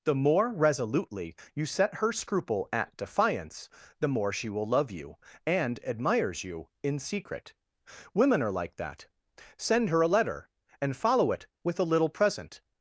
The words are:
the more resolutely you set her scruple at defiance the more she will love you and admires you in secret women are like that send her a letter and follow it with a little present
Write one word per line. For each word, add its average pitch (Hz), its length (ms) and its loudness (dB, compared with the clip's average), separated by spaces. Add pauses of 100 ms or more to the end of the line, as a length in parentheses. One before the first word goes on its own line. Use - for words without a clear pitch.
the 143 120 2
more 156 340 4
resolutely 131 840 0 (180)
you 151 140 -4
set - 280 0
her 220 160 -2
scruple 165 640 -4
at - 240 -4
defiance 131 720 -2 (300)
the 151 80 0
more 107 240 0
she 110 180 -6
will 104 180 -2
love 123 220 0
you 80 280 -12 (280)
and 127 380 -2
admires 127 600 -2
you 85 260 -10 (120)
in 143 160 -2
secret - 560 -8 (600)
women 233 280 4
are 107 100 0
like 87 260 -4
that 78 300 -10 (500)
send 226 320 0
her 165 120 2
a 165 60 4
letter 165 400 0 (340)
and 139 160 -2
follow 220 360 2
it - 160 -4 (160)
with 170 160 -2
a 190 40 2
little 160 280 4
present - 500 -2 (200)